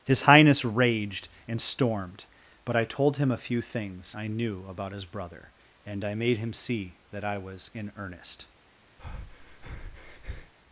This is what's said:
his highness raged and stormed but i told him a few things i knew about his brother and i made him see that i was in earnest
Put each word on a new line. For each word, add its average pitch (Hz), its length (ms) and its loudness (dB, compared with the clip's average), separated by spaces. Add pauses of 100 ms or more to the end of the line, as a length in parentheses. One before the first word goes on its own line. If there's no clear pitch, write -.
his - 200 2
highness 147 420 10
raged 110 600 0 (200)
and 117 140 -4
stormed 101 640 -2 (400)
but 120 100 -2
i 113 100 4
told 135 320 0
him 139 140 2
a 117 60 0
few 120 240 -2
things 95 560 -8
i 107 100 -8
knew 107 420 -4
about 98 240 -8
his 98 120 -10
brother 87 460 -12 (340)
and 101 200 -8
i 104 100 -4
made 113 240 2
him 113 140 -6
see 101 440 -6 (140)
that 101 140 -10
i 101 140 -4
was 95 360 -12
in 107 220 -10
earnest 92 520 -14 (2250)